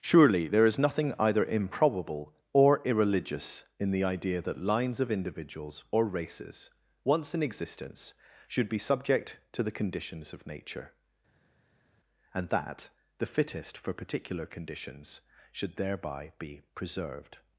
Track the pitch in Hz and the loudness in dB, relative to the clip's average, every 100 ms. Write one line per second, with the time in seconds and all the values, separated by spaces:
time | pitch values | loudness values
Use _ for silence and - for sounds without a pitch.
0 | - 170 143 92 80 104 113 110 143 147 | 8 8 10 6 4 6 6 6 2 2
1 | 147 - 107 104 - 110 95 - 151 98 | -2 2 4 4 2 0 -2 2 2 2
2 | 82 76 73 _ _ 139 139 143 127 110 | -6 -8 -8 _ _ 6 8 6 2 2
3 | 104 98 82 73 - - - _ 101 95 | 4 2 0 -6 -6 -10 -12 _ 0 2
4 | 95 92 92 90 87 - 95 110 127 117 | 0 0 -2 -2 -4 -4 0 0 0 -2
5 | 123 101 90 82 76 80 76 - _ 110 | -2 -2 -2 -6 -10 -10 -10 -12 _ 2
6 | 113 87 85 - - - - _ _ _ | 2 0 -4 -8 -10 -12 -14 _ _ _
7 | 123 160 147 170 147 - 85 - - - | 0 0 0 -4 -4 -4 -8 -8 -12 -10
8 | - _ - - - - 110 107 - 131 | -12 _ -20 -20 -4 -2 0 -2 0 0
9 | - 131 - - _ - 107 - 101 85 | 2 0 0 -16 _ -4 -4 -2 -4 -4
10 | - 82 78 78 - 76 - - 65 _ | -8 -10 -12 -12 -12 -12 -10 -10 -12 _
11 | _ _ _ _ _ _ _ _ _ _ | _ _ _ _ _ _ _ _ _ _
12 | _ _ _ 92 90 98 69 - - _ | _ _ _ -6 0 -2 -2 -10 -14 _
13 | _ _ 117 - 147 82 - - - 92 | _ _ -2 0 0 -2 -8 -8 -8 -8
14 | - 147 - 90 78 - 82 78 - 71 | -6 -6 -4 -8 -8 -10 -10 -10 -10 -12
15 | 73 - _ _ _ - 98 85 98 98 | -14 -14 _ _ _ -8 -6 -2 -4 -2
16 | 76 71 73 _ 76 71 _ - 92 - | -4 -6 -10 _ -12 -12 _ -8 -6 -4
17 | 80 69 73 - _ | -6 -8 -14 -20 _